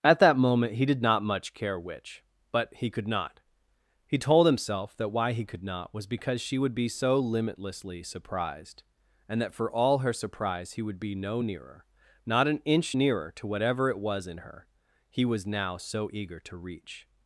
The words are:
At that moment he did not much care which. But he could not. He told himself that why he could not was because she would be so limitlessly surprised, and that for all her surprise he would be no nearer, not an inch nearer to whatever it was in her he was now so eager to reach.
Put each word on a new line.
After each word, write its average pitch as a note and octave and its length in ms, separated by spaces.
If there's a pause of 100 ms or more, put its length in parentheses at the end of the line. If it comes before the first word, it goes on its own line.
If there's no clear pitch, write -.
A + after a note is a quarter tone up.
At D#3+ 160
that D#3 180
moment B2 360
he A#2+ 120
did C3+ 160
not A2 220
much G2+ 300
care G2 260
which. E2+ 440 (280)
But A#2 240
he B2 140
could G#2+ 180
not. G2 320 (640)
He D3+ 120
told D#3 280
himself G#2 520
that G#2+ 140
why A#2 200
he A#2 140
could F2+ 180
not F#2 300
was G#2 120
because A#2+ 360
she - 160
would C3 180
be A#2+ 140
so C3 280
limitlessly G2+ 840
surprised, E2+ 800 (460)
and A2+ 120
that G#2+ 140
for A2+ 160
all C3 280
her B2+ 120
surprise F#2+ 640
he - 80
would G#2 180
be G2+ 160
no G2+ 260
nearer, D#2 460 (400)
not A#2+ 220
an D3+ 180
inch D#3 300
nearer B2 400
to - 140
whatever A#2+ 420
it G2+ 100
was G2+ 300
in E2+ 100
her - 280 (420)
he B2+ 160
was A2 220
now G2 320
so G#2+ 340
eager F2+ 260
to - 160
reach. F2 520 (180)